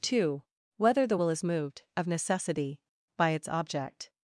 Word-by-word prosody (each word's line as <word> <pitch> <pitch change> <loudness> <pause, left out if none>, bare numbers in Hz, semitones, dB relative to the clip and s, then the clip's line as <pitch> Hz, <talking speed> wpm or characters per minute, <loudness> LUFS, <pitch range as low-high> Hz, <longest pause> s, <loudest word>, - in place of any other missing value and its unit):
Two 160 - +2 0.4
Whether 245 +5 +5
the 210 -5 +2
Will 175 -3 +2
Is 160 +3 -2
Moved, 160 -5 -2
of 180 - 0
Necessity, 165 -5 -1 0.3
by 165 -2 +5
Its 155 -1 -2
Object? 155 -4 -4
165 Hz, 150 wpm, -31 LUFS, 150-185 Hz, 0.4 s, Whether